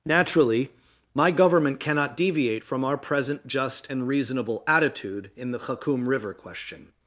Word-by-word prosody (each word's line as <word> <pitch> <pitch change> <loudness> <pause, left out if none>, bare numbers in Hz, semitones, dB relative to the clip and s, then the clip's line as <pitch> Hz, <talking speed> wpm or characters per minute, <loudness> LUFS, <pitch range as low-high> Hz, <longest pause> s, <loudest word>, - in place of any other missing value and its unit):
Naturally, 155 -7 +3 0.4
my - - +4
Government 170 -6 +4
cannot 145 -1 -1
deviate 150 -11 0
from 130 0 -4
our 140 +2 0
present 140 -1 -2
just 130 +1 0
and 130 -2 -4
reasonable 130 -4 -2
attitude 100 -11 +1
in 125 0 -7
the 120 - -5
Khakum 130 -1 -3
River 135 +1 -2
question. - - -11
135 Hz, 145 wpm, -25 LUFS, 125-150 Hz, 0.4 s, my